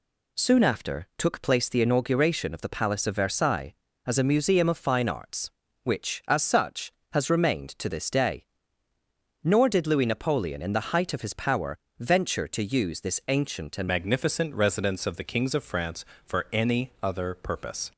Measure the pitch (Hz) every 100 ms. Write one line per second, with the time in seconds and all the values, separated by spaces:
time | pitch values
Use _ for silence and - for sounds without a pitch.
0 | _ _ _ - - 254 180 107 - 71
1 | 92 - 165 - - 127 - 123 117 123
2 | 123 127 160 160 78 80 - - 107 101
3 | - 101 98 - 151 92 69 _ _ _
4 | - 123 131 147 151 190 165 165 - 127
5 | 117 65 - - - _ _ _ - 101
6 | - - - 151 - - 85 - - _
7 | _ 147 139 170 170 80 135 - 98 82
8 | - 135 123 71 _ _ _ _ _ _
9 | _ _ _ _ 151 208 254 190 156 151
10 | 117 110 160 139 87 71 90 110 - 170
11 | 185 131 107 - - 120 73 76 _ _
12 | 120 185 180 - 76 - 104 131 92 76
13 | 95 - - 135 143 - 76 - 92 90
14 | 92 123 156 - 165 104 104 - 98 92
15 | 101 87 - 117 127 147 - 90 85 82
16 | - - - 92 - 107 117 120 127 _
17 | 98 95 90 90 - 85 - - -